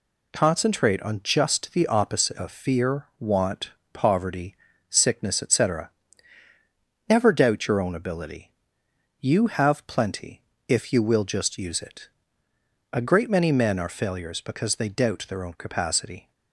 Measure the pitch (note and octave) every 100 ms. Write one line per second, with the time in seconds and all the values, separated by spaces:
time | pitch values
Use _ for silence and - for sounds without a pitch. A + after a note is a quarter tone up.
0 | _ _ _ - D#3 E3 A3+ G3+ A#2 G2
1 | G#2 G#2+ - D#3 C3+ - - F3+ E3 A2
2 | G2+ G#2+ - - F2+ - - B2+ B2+ C#3
3 | - _ A2 G2 F#2+ - - _ _ -
4 | A#2 F#2 F#2 F2+ F2+ _ _ _ _ -
5 | B2+ - G#2 - - - G#2+ E2 - _
6 | _ _ _ - _ _ _ _ _ _
7 | - A3+ A#3+ D3+ B2+ G#2 - G2+ F2+ E2+
8 | F2+ E2+ D#2 D#2 _ _ _ _ _ _
9 | _ _ C3 F3 A#3 - C#3+ D3 - -
10 | G#2+ - - - _ _ - A#2+ - B2+
11 | A2 A2+ F#2+ G2+ - - F2+ E2 - -
12 | - _ _ _ _ _ _ _ _ A#2+
13 | A#2+ F#3 A#3 F#3+ E3+ C3+ A2+ F#2 F2 -
14 | G#2 F#2 E2 E2+ - - A2+ - A2 G2
15 | A#2+ F#2+ - F#2+ F2+ - - - E2+ -
16 | - F2+ _ _ _